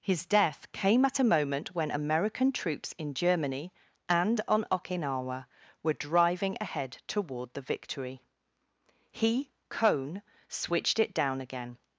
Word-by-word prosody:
His 180 -4 0
death 200 -7 +3
came 225 +7 +4
at 270 0 +2
a - - +5
moment 150 - +2
when 155 -3 0
American 165 - +2
troops 165 - -3
in 150 -3 -5
Germany 160 0 0 0.4
and 180 +6 +3
on 215 0 +4
Okinawa 135 -8 -2 0.4
were 155 -1 +2
driving 175 +5 +2
ahead 135 -4 -4
toward 130 - -4
the 140 - -6
victory 130 0 -5 0.9
he" 240 +5 +1 0.2
Cone 185 -4 +1 0.3
switched 175 +5 +1
it 220 - +2
down 135 -1 0
again. 125 -2 -8
165 Hz, 130 wpm, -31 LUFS, 140-200 Hz, 0.9 s, a